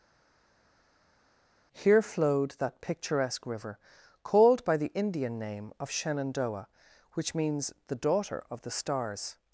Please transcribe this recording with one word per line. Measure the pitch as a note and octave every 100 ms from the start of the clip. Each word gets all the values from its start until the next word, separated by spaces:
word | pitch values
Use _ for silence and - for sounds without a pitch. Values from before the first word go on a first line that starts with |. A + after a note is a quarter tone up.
| _ _ _ _ _ _ _ _ _ _ _ _ _ _ _ _ _
Here | - G3+ G#3+
flowed | G#3+ - D3+ C#3 C#3 -
that | B2+ _
picturesque | - E3 - C#3+ B2+ - B2
river | A2+ A2 G#2 _ - - _
called | - G3+ A3+ B3
by | - D#3
the | D3+
Indian | F#3+ G#3 E3+ B2 A#2
name | G#2+ G#2 G#2+ -
of | C#3
Shenandoah, | - D#3+ D3 C3+ C3+ A#2+ G2+ - _ - - _
which | - D#3
means | E3 D#3 D3 C#3 - -
"the | B2+
Daughter | D3+ F#3+ G3+ - -
of | A#2+
the | B2
Stars." | - - C#3 A2+ G2+ - - _